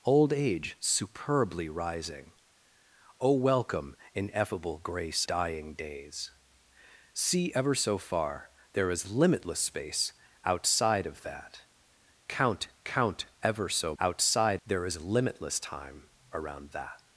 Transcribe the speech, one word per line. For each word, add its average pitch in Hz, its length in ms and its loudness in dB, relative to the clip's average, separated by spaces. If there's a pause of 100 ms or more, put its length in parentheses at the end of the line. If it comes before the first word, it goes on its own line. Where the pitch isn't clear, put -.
Old 147 300 6
age 123 460 -2
superbly 95 880 0
rising! 82 640 -6 (880)
O 131 140 4
welcome, 123 640 2 (200)
ineffable 98 640 -2
grace 87 480 -4
dying 80 500 -2
days! 73 580 -10 (800)
See - 400 0
ever 135 180 4
so 104 240 2
far, 78 540 -2 (220)
there 95 180 2
is 90 200 -2
limitless 120 480 2
space - 540 -4 (320)
outside 95 600 2
of 78 160 -10
that, - 400 -14 (680)
Count 120 380 0 (180)
Count 113 400 0 (160)
ever 107 260 0
so 78 320 -2
outside, 98 640 2
there 92 220 0
is 87 160 -4
limitless 98 560 0
time 69 520 -12 (220)
around 73 380 -8
that. - 320 -10 (160)